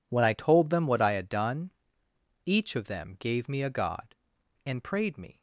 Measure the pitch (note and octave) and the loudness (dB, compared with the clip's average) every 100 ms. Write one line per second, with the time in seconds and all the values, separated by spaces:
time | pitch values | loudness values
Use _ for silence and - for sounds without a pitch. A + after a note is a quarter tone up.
0 | _ A#2+ A2+ A2 - E3 D#3 E3+ D#3 A#2+ | _ 2 2 2 6 6 6 0 2 4
1 | G#2 G2+ F#2 G#2 A2 C#3+ F3+ _ _ _ | 4 2 -2 -2 -2 -4 -10 _ _ _
2 | _ _ _ _ - G#3 - B2+ G2+ F#2+ | _ _ _ _ 0 0 0 -6 -6 -8
3 | D#2 F#2+ A#2 A#2+ A#2+ C#3 C#3 B2+ F2+ E2+ | -8 -6 -2 -2 -2 -4 -4 -2 -4 -4
4 | - _ _ _ _ _ - B2+ - G3 | -12 _ _ _ _ _ -8 -8 -4 -4
5 | G#3+ D3 F2+ _ | -4 -6 -18 _